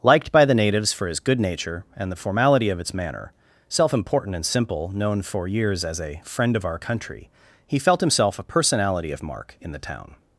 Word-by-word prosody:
Liked 155 - +6
by 155 -2 +9
the 135 -2 +4
natives 105 -1 +3
for 100 - -5
his 80 -3 -3
good 130 - +1
nature 85 -3 -4
and 95 -2 -6
the - - -7
formality 115 +6 +3
of 95 -3 -3
its 85 - -5
manner, 90 -8 -8 0.4
self - - +2
important 95 -2 -1
and 85 - -8
simple, 115 -2 -1
known 105 +1 -2
for 95 -2 -6
years 100 -3 -1
as 80 +1 -5
a 75 0 -10
"friend 120 -2 -1
of 110 - -2
our 85 -2 -4
country," 115 +4 -8 0.4
he 140 - 0
felt 180 +6 +4
himself 130 - +3
a - - -9
personality 100 - +1
of 70 - -9
mark - - -12
in - - -12
the - - -10
town. - - -13
100 Hz, 215 wpm, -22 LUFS, 85-120 Hz, 0.4 s, by